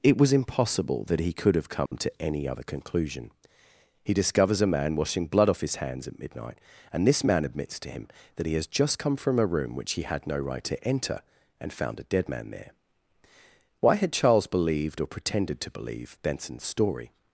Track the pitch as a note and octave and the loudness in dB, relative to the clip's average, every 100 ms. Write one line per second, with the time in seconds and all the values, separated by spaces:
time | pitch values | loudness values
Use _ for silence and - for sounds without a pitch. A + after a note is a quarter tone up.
0 | C3+ C#3 C#3 C#3 B2 - A#2 - E2 B1 | 6 6 6 6 2 0 2 0 0 -2
1 | - D#2+ F2 - G#2 E2 D2+ - C#2+ - | 0 0 0 2 4 4 0 -4 -4 -2
2 | - - D#2+ D2+ C2+ B1+ C2 C#2+ - F2 | -6 -4 -4 -2 -4 -6 -6 -8 -2 -2
3 | D#2 C2+ A#1 _ _ _ _ _ _ _ | -2 -6 -12 _ _ _ _ _ _ _
4 | - G2 F#2 - G2 G2+ G2+ D2+ D2+ D2+ | -2 0 4 4 4 4 2 2 0 0
5 | D2+ F#2 D#2+ G2 G#2 F2 D#2 - C2+ B1+ | -2 -2 2 4 4 2 -4 -4 -6 -6
6 | - - - - A1+ - _ - - D#2 | -10 -12 -12 -10 -12 -14 _ -20 -8 2
7 | G#2 D3 C3 F2 C#2+ C#2+ - - - B1 | 2 4 2 0 0 -6 -8 -10 -10 -12
8 | G#1+ - - - D#2+ D#2+ - - C#3+ - | -14 -20 -16 -6 -2 -2 -2 0 0 0
9 | D3+ C#3 - B2 G#2 E2 B1 B1+ - - | -4 -2 0 2 2 0 -2 -6 -6 -6
10 | D2 D2 - C#2+ C#2 B1+ - D#2 A#2 C3 | -4 -6 -4 -4 -4 -6 -6 -4 -2 -2
11 | - - _ _ _ _ - - B1 A1 | -4 -8 _ _ _ _ -12 -6 -6 -6
12 | - F#2+ F2 B1 A1 G1+ - _ _ _ | 0 0 0 -6 -8 -14 -16 _ _ _
13 | _ _ _ - - _ _ _ A#2 G3+ | _ _ _ -20 -20 _ _ _ 4 4
14 | F#3+ - B2+ A2+ - F#2 E2 D2+ D2+ - | 2 2 6 6 4 0 2 0 -2 -4
15 | C#2+ - - G#2 F#2 C#2 - - A#1 A#1 | -6 -4 -4 -2 -2 -4 -8 -10 -8 -8
16 | A#1+ - D2+ C#2+ - A#1+ - - G#2 B1 | -10 -4 -4 -4 -8 -10 -8 0 0 0
17 | A#1+ _ _ | -10 _ _